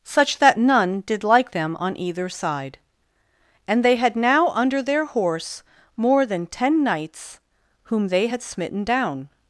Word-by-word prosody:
Such 290 0 +1
that 270 -5 +6
none 225 -6 +3
did 215 +1 -5
like 240 +3 +4
them 165 -2 -4
on 185 +2 -4
either 180 0 -6
side, 145 -7 -6 0.9
and 225 +5 +1
they 245 0 +5
had 245 -1 0
now 270 +9 +4
under 265 +1 0
their 285 +3 0
horse 175 - -4 0.3
more 260 +4 +3
than 185 -8 -5
ten 275 - 0
knights, 160 - -5 0.4
whom 215 -3 -2
they 185 +5 +1
had 245 0 -5
smitten 200 -2 -7
down. 220 - -2
230 Hz, 160 wpm, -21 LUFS, 180-255 Hz, 0.9 s, that